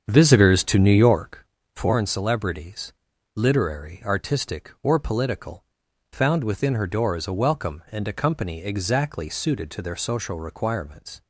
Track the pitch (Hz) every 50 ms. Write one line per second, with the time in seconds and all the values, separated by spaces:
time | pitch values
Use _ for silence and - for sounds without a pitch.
0 | _ - 104 139 165 151 131 101 101 95 95 90 - - - 98 98 101 101 101
1 | 113 120 104 80 - - - - _ _ _ _ _ _ _ - - 92 110 120
2 | 104 95 - 98 95 110 120 113 104 92 85 78 78 87 98 - - - _ _
3 | _ _ _ _ _ _ _ 104 110 127 139 139 98 78 76 73 73 78 87 -
4 | - 101 101 98 - - 147 135 - - 90 76 _ - - _ - 131 156 156
5 | - - 110 113 131 131 101 - - - - - _ _ _ _ _ _ _ _
6 | _ _ - - 131 143 165 170 123 107 101 - - 139 131 110 104 87 101 107
7 | 117 104 87 85 - - 92 95 117 143 156 147 - 90 76 82 _ _ - 107
8 | 104 104 101 - - 151 165 - 107 87 82 80 87 104 101 101 90 95 120 135
9 | 147 147 - - 80 76 - - - 160 143 101 85 80 - - 87 85 85 -
10 | - - 120 117 - - 92 80 80 80 _ - 110 110 113 104 78 73 73 -
11 | _ - - - _